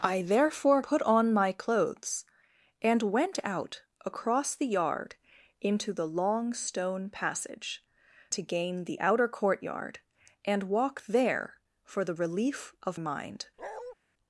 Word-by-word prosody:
I 185 0 +2
therefore 280 - +5
put 295 +4 +1
on 225 -1 +6
my 195 -2 +4
clothes, 230 +4 -1 0.6
and 230 +1 +4
went 245 - +1
out - - -5 0.2
across 255 +5 0
the 295 - -1
yard 185 -8 -1 0.5
into 205 0 0
the 170 -3 -2
long 210 +8 0
stone 190 -3 -3
passage, - - -4 0.5
to 200 - 0
gain 175 +1 -3
the - - -7
outer 240 +1 +5
courtyard 200 -4 -2 0.4
and 200 0 +1
walk 235 +8 0
there 240 +4 +2 0.3
for 195 - -3
the 180 -2 -3
relief 175 - -2
of 185 -2 -4
mind. 150 -4 -6
205 Hz, 125 wpm, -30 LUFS, 185-235 Hz, 0.6 s, on